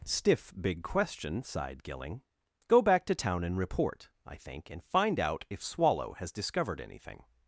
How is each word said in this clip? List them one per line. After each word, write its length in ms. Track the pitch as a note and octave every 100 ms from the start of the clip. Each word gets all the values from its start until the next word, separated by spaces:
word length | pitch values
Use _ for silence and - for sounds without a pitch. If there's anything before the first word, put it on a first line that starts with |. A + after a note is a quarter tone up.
"Stiff, 500 | - - G#3 D#3 - -
big 240 | F#2 E2+
question," 600 | - F#3+ G3+ - D#2+ F#2
sighed 400 | - D#2+ C2+ C2+
Gilling. 380 | D2 C2 C2+ B2 _ _ _ _ _
"Go 140 | A#3
back 240 | G#3 F3+ -
to 80 |
town 280 | F3+ G#2 F2
and 140 | F2 F#2
report, 520 | F#2 - A#2 - - _
I 120 | - C#2+
think 320 | C#3 - -
and 140 | -
find 360 | _ F#3 A3 C#3
out 260 | D#2 D#2+ -
if 140 | G2
Swallow 500 | - - E3 E2 A#1
has 180 | - F2+
discovered 480 | - - F#3 C3+ C#2+
anything. 460 | A1 G1+ - G1+ - _